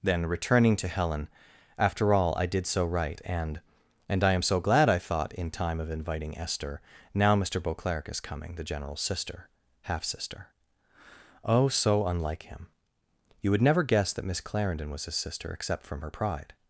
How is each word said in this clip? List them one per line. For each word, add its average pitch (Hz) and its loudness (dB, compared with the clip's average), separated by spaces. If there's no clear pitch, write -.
Then 87 2
returning 110 4
to 95 -4
Helen 82 -2
"After 104 2
all, 92 4
I 90 0
did 92 0
so 90 0
right, 85 -2
and 80 -4
and 98 2
I 95 6
am 90 2
so 92 2
glad 120 4
I 92 4
thought 80 -4
in 82 -6
time 82 -2
of 80 -6
inviting 78 -6
Esther, 73 -8
now 104 6
Mister 95 0
Beauclerc 82 -4
is - -8
coming 80 -10
the 82 -8
general's 71 -6
sister - -6
half 82 -4
sister. - -10
Oh, 123 4
so 104 2
unlike 82 -2
him! - -16
you 101 2
would 104 4
never 156 6
guess 107 2
that - -6
Miss 90 -4
Clarendon 87 -2
was 73 -8
his 85 -8
sister, - -8
except - -6
from 71 -8
her 78 -8
pride. 85 -4